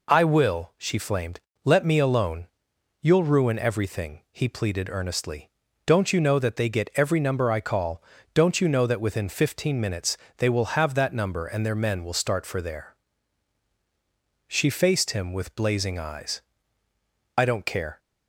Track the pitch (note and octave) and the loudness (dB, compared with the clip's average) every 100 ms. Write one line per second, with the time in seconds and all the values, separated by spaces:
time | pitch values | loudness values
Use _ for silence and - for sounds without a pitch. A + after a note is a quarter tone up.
0 | - D3+ E3 D#3 B2 E2+ E2+ _ - A2 | 4 4 6 4 4 0 -8 _ -6 -6
1 | - G2 E2+ F2 _ _ C3+ F3+ E3 D#3 | -2 -4 -4 -12 _ _ 2 4 4 2
2 | C3+ B2 F#2 E2 F2 _ _ _ _ _ | 2 2 0 -4 -12 _ _ _ _ _
3 | D3+ F#3 D#3 D3 B2 A2+ A#2+ A2 G2 - | 4 4 6 4 4 2 0 0 -4 -4
4 | D#2+ E2 _ - B2+ - A2 F#2+ F#2 G2 | -8 -12 _ -4 -4 -2 -2 -2 -4 -6
5 | F2+ - - D2+ - _ _ _ - E3 | -4 -6 -8 -12 -14 _ _ _ 2 4
6 | G3 F#3 D3+ C#3 B2 - A#2 A2 G#2 - | 4 2 2 2 0 -2 -2 0 -2 0
7 | C#3+ E3 C#3 C3 B2 A2 - G#2 E2+ E2 | 0 2 0 0 0 0 -2 -2 -2 -6
8 | _ - _ - F3 - F3 C3+ A#2+ A2+ | _ -20 _ 2 4 2 2 2 2 0
9 | G#2+ A2 G2+ - D3+ - D#3 C3+ G#2 E2+ | 0 -2 -4 -2 -2 0 -4 -2 -2 -4
10 | - - - _ B2 A#2+ A2+ - D#3 C3+ | -6 -8 -14 _ 0 2 0 0 0 0
11 | C3+ A#2+ G2 E2+ E2 G#2+ A2 G#2+ A2 F#2+ | -2 -2 -4 -4 -6 -4 -2 -2 -2 -2
12 | F2 E2+ - F#2+ - F#2+ E2+ D2+ - _ | -6 -6 -2 -2 -4 -6 -6 -10 -16 _
13 | _ _ _ _ _ _ _ _ _ _ | _ _ _ _ _ _ _ _ _ _
14 | _ _ _ _ _ - C#3+ - F#3 F#3 | _ _ _ _ _ -2 -2 2 2 2
15 | - A2 F2+ F#2 F2+ - G#2+ G#2 F#2+ F2 | -2 -4 -4 -6 -8 -2 0 0 -2 -6
16 | D#2 D2 - - _ _ _ _ _ _ | -8 -10 -10 -12 _ _ _ _ _ _
17 | _ _ _ - B2 A2+ - G2 D#2 - | _ _ _ -2 0 -2 -4 -6 -6 -10
18 | _ _ | _ _